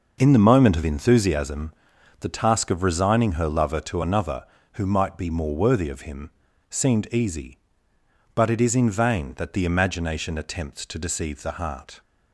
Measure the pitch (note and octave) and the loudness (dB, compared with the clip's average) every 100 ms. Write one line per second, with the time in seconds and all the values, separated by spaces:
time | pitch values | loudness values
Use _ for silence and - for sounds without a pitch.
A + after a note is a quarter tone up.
0 | _ _ C3 C3 G2+ C3 B2 D#2+ D#2+ D2 | _ _ 6 8 8 8 6 4 -2 0
1 | - A#2+ G2 D2 C#2+ D2 D#2 _ _ _ | 4 4 4 -2 -4 -8 -10 _ _ _
2 | _ _ F#2 - A2+ A2 - F2+ F#2 E2 | _ _ -10 -2 0 0 -2 0 0 0
3 | F#2+ A2+ A2+ D#2+ D#2+ D#2+ D2+ D#2 - F2+ | 2 2 0 0 -2 0 0 -2 -4 -4
4 | E2 G#2 E2+ B1+ - _ _ - F#2+ G2 | -2 -2 -2 -8 -12 _ _ -6 -2 0
5 | F#2+ - F2 E2 D#2 D2+ A2 B2 D#2 C2+ | -2 -4 -6 -4 -4 0 0 0 -4 -8
6 | D#2 C#2 D2 _ _ _ _ - C#3 A2 | -14 -14 -16 _ _ _ _ -4 0 0
7 | G2+ A#2+ A2+ D#2+ B1+ - _ _ _ _ | -2 -4 -4 -6 -14 -20 _ _ _ _
8 | _ _ _ - A2+ A2+ A#2+ B2+ A#2 G2 | _ _ _ -2 0 2 0 2 0 0
9 | A#2 G#2 C2+ C2 E2+ G2+ F2 F2 F#2+ F2 | 0 -2 -6 -8 -6 -2 0 0 0 -2
10 | E2 D#2+ - D#2 - - D2 - - E2 | -6 -6 -6 -8 -8 -10 -10 -12 -14 -10
11 | E2+ - E2 C#2+ D#2+ - E2 C#2 - - | -8 -6 -6 -6 -10 -8 -8 -8 -16 -20
12 | _ _ _ | _ _ _